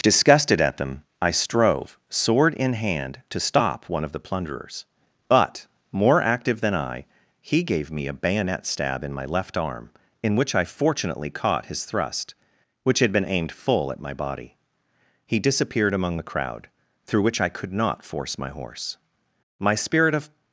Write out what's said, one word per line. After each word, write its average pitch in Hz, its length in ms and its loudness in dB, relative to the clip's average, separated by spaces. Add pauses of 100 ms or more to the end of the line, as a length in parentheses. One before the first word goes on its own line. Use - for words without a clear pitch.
Disgusted 139 560 6
at 73 180 2
them, 67 260 -6 (180)
I 87 80 2
strove, 95 680 0 (100)
sword 143 460 2
in 131 180 0
hand, 80 560 -4
to - 100 -6
stop - 480 0
one 80 160 -2
of 73 100 -6
the 73 60 -6
plunderers; 78 640 -8 (440)
but, - 380 2 (240)
more 117 280 4
active 120 400 0
than 107 140 0
I, 67 320 -4 (340)
he 156 220 0
gave 82 300 -2
me 73 160 -4
a 71 60 -6
bayonet 92 520 -2
stab 67 380 -4
in 71 100 -6
my 67 120 -6
left 87 320 -4
arm, 64 340 -6 (320)
in 104 120 2
which 135 200 0
I 92 80 4
fortunately 87 640 -2
caught 85 380 -2
his - 180 -8
thrust, - 480 -6 (480)
which 127 160 2
had 113 140 4
been 101 180 2
aimed 87 220 0
full 82 400 0
at 50 100 -8
my 69 100 -8
body. 69 440 -8 (720)
He 113 100 0
disappeared 107 560 0
among 90 240 0
the 80 80 -4
crowd, 62 460 -6 (360)
through 107 180 2
which 117 180 2
I 90 80 2
could 92 240 -8
not 101 320 -2
force - 340 -8
my 67 120 -6
horse. 62 460 -12 (640)
My 101 160 2
spirit 160 400 2
of 151 140 -4 (240)